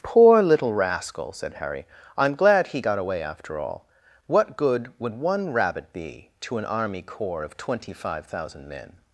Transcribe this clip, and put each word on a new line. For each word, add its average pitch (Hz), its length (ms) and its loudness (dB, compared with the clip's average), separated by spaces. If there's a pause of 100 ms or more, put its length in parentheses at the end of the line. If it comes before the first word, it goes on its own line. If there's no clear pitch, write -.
"Poor 226 380 8
little 151 320 4
rascal," 90 580 -2
said - 240 -10
Harry, 69 300 -8 (320)
"I'm 139 180 2
glad 185 320 4
he 135 140 -6
got 104 160 0
away 92 240 -2
after 76 380 -8
all. 55 260 -8 (400)
What 180 320 2
good 123 400 0
would 113 220 -6
one 185 340 -4
rabbit 92 400 -2
be 82 380 -12 (120)
to 120 160 -6
an 107 60 -4
army 104 380 -4
corps 85 420 -8
of - 140 -14
twenty 113 340 -8
five 85 340 -8
thousand 76 420 -10
men?" 71 260 -14 (200)